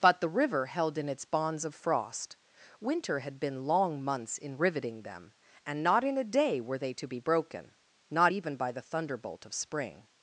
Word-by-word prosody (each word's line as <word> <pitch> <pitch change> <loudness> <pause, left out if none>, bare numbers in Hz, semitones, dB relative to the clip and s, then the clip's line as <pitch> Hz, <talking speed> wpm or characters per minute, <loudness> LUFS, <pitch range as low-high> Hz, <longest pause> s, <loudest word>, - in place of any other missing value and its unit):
But 180 -1 +9
the 170 - +1
river 240 - +3
held 160 +2 -1
in 150 -2 -2
its 140 -1 -5
bonds 160 -1 0
of 160 -2 -5
frost. - - -1 0.4
Winter 285 - -1
had 140 0 -9
been 135 -3 -3
long 160 -3 +3
months 135 -5 -2
in 140 -2 -10
riveting 140 -10 +1
them, 90 -5 -14 0.3
and 145 +1 -3
not 180 +9 +6
in 275 0 +1
a 265 - +2
day 265 - +3
were 130 +3 -4
they 130 -1 -4
to 145 - -8
be 125 -2 -7
broken, 160 - 0 0.4
not 170 +3 +7
even 165 -7 -3
by 125 -1 -1
the 130 +1 -8
thunderbolt 155 -7 -5
of - - -18
spring. - - -4
150 Hz, 200 wpm, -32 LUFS, 130-175 Hz, 0.4 s, But